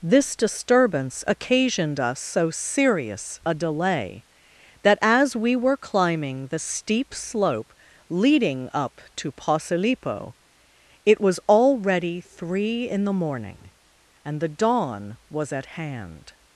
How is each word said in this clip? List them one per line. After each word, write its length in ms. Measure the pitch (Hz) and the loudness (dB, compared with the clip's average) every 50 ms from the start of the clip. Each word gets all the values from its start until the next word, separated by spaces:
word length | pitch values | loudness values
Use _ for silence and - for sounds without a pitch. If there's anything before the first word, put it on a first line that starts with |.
| - | 4
This 320 | 165 220 277 277 - - | 6 4 4 4 2 -2
disturbance 880 | - 226 202 - - - - 247 254 254 220 165 139 131 131 - - - | -2 -2 -2 -2 -6 0 4 4 6 6 4 2 -2 -4 -4 -8 -6 -2
occasioned 720 | - 202 _ - - 247 254 262 254 - - 170 151 147 143 | -4 -4 _ 0 2 2 2 2 2 0 0 -2 -2 0 0
us 200 | 127 120 127 - | -2 -2 -2 -4
so 300 | - - - - 170 165 | -10 -4 0 0 0 0
serious 880 | 160 - - - - 285 277 262 214 165 127 107 101 - - - - - - | -2 -6 -8 -4 0 2 2 2 2 0 -2 -6 -8 -8 -10 -14 -14 -6 -4
a 80 | 165 165 | -4 -4
delay, 720 | 151 170 160 151 151 175 190 180 143 101 - - 120 _ _ _ _ _ _ _ _ - - _ _ | -2 -2 -4 -2 -2 0 0 0 -2 -4 -6 -10 -14 _ _ _ _ _ _ _ _ -20 -20 _ _
that 160 | - 202 208 - | 4 4 4 6
as 360 | - 220 226 254 285 262 - | 4 4 4 4 4 2 0
we 200 | 226 214 240 254 | -2 0 0 0
were 220 | 254 233 262 277 | 2 2 0 0
climbing 720 | - - - - 202 180 170 165 156 151 135 131 131 135 | 0 -4 -2 0 2 2 2 0 -2 -4 -6 -6 -8 -8
the 100 | 127 - | -6 -6
steep 560 | 160 - - - - - - 214 233 269 _ - | -6 -6 -6 -8 -8 -2 -2 -2 -2 -2 _ -8
slope 580 | - - - - 220 202 170 127 110 113 _ - _ - - - _ _ _ | -12 -12 -8 -2 0 0 0 0 -2 -6 _ -18 _ -20 -20 -20 _ _ _
leading 580 | 165 180 208 277 302 294 233 160 135 131 127 - - | -2 2 4 4 4 4 2 0 -2 -4 -8 -6 -4
up 260 | 139 139 120 _ - - - _ | -4 -4 -4 _ -14 -20 -18 _
to 140 | - - 135 | -10 -10 -10
Posilipo 1000 | - - - - 151 156 - - 180 170 190 240 254 - - 139 110 98 - - - _ _ _ _ _ _ _ _ _ _ _ _ _ _ | -10 -6 0 0 0 0 0 -2 -2 -2 0 0 -2 -2 -4 -8 -8 -8 -10 -14 -16 _ _ _ _ _ _ _ _ _ _ _ _ _ _
it 140 | 208 214 - | 4 4 6
was 200 | 208 190 175 - _ | 4 2 2 2 _
already 720 | - 208 214 247 277 277 240 190 196 185 175 175 170 170 180 | 4 6 6 6 4 4 2 0 0 0 0 -2 -4 -6 -8
three 720 | - - - - 180 165 185 196 208 220 233 233 247 - | -12 -14 -14 -12 -6 -4 -2 -2 -2 -2 -2 -4 -4 -4
in 140 | 196 196 202 | -2 -2 0
the 80 | 202 196 | 0 0
morning 560 | 190 170 151 139 123 107 98 - - - 92 _ _ _ _ _ _ _ _ _ _ _ | 0 -2 -2 -4 -6 -8 -10 -14 -18 -20 -20 _ _ _ _ _ _ _ _ _ _ _
and 140 | 147 151 151 | -8 -6 -4
the 80 | 165 | -4
dawn 680 | 160 151 - 220 226 247 240 185 135 110 101 104 101 110 - _ _ | -6 -2 0 0 2 2 0 0 -2 -6 -8 -10 -12 -14 -16 _ _
was 240 | 151 151 151 - 147 | -6 -6 -6 -4 -6
at 140 | 135 135 | -8 -8
hand. 640 | - - - 160 147 135 120 101 85 80 73 - - _ _ _ _ _ | -10 -12 -10 -10 -8 -8 -10 -12 -14 -16 -18 -20 -20 _ _ _ _ _